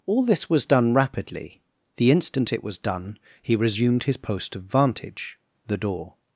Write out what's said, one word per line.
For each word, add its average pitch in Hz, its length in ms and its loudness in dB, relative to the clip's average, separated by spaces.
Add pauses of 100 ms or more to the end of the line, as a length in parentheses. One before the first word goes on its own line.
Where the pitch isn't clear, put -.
All 233 160 0
this 233 260 0
was 151 160 2
done 123 280 4
rapidly. 113 680 -2 (360)
The 120 140 4
instant - 420 2
it 113 100 -4
was 104 160 -6
done 95 400 -6 (220)
he 117 140 2
resumed 117 480 2
his 131 140 -2
post - 380 -6
of 95 80 -10
vantage - 760 -2 (300)
the 104 100 -2
door. 95 380 -6 (200)